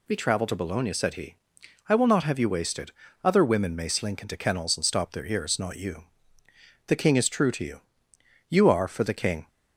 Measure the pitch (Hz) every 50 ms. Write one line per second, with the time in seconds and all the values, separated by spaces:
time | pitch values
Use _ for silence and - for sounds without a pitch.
0 | _ - 214 - - 131 110 104 117 107 110 90 90 82 90 120 131 104 85 -
1 | - 92 - 95 76 - _ _ _ _ _ _ - - _ _ _ - 208 226
2 | 254 240 220 180 147 151 139 135 120 104 95 82 85 - - - 71 - _ _
3 | - - _ _ - 185 185 202 170 117 110 107 98 87 82 82 82 82 - -
4 | - 104 98 - - - 92 - - 117 92 92 82 82 - - 80 - - 98
5 | 87 - - - 69 78 110 98 76 - - - 95 90 82 78 95 98 82 82
6 | 80 _ _ _ _ _ _ _ _ _ _ _ - - _ _ _ - 156 -
7 | - 160 139 127 117 - - - 151 127 - - 90 71 69 - _ _ _ _
8 | _ _ _ _ _ _ _ _ _ _ 165 185 214 165 95 85 92 90 - -
9 | 110 113 107 - - 95 85 78 76 _ _ _ _ _ _